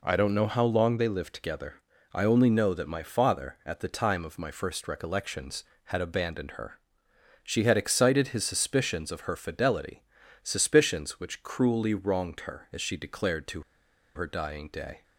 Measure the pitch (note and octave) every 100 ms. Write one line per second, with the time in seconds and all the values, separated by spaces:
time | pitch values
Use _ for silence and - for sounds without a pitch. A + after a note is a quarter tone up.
0 | - F2+ G#2 G2+ G#2+ A#2+ A#2+ A2 A2+ A#2
1 | A#2 F#2+ E2+ - - D2+ C#2+ - _ _
2 | _ - G#2 A#2+ B2+ A2 G#2 E2+ D#2 E2
3 | D#2+ - B2+ G2 C2 - - E2+ - -
4 | A2 F#2 D#2+ - D#2+ - F#2 - - D2+
5 | E2 F#2+ - - - - - _ - F#2
6 | F2 F2+ F2 D2+ C#2+ - A1 - _ _
7 | _ _ _ _ - A#2 A2 G#2 - -
8 | B2+ C3+ C3 A2+ - - - C3+ - E2+
9 | D#2 E2 - E2+ - D#2+ B2+ F2+ - -
10 | _ _ - - - F#2+ - D3+ D3+ D#2+
11 | D2+ - F2 - - - B2+ A2+ A2 G#2
12 | F#2+ F#2 F2 - - - - C#2+ - E2+
13 | D2+ - G2 D#2+ C#2+ E2 - _ _ _
14 | _ - E2 F2+ D2+ D2 D2+ - D2 -
15 | _